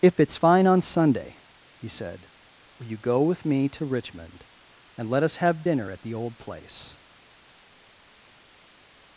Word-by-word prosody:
"If 180 Hz, -2 st, +6 dB
it's 155 Hz, -, +4 dB
fine 175 Hz, +3 st, +6 dB
on 185 Hz, -1 st, +6 dB
Sunday," 160 Hz, -6 st, +1 dB, 0.3 s
he -, -, -14 dB
said, -, -, -8 dB, 0.5 s
"will 120 Hz, -, -15 dB
you 110 Hz, -1 st, -9 dB
go 120 Hz, +4 st, 0 dB
with 170 Hz, +3 st, 0 dB
me 140 Hz, -2 st, +1 dB
to 155 Hz, +2 st, -8 dB
Richmond, 90 Hz, -, -8 dB, 0.5 s
and 115 Hz, 0 st, -8 dB
let 135 Hz, +2 st, +2 dB
us 160 Hz, -1 st, +2 dB
have 170 Hz, -3 st, 0 dB
dinner 140 Hz, -, -2 dB
at 95 Hz, -, -14 dB
the 115 Hz, -, -9 dB
old 115 Hz, +1 st, -8 dB
place?" -, -, -12 dB
140 Hz, 150 wpm, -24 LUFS, 115-165 Hz, 0.5 s, If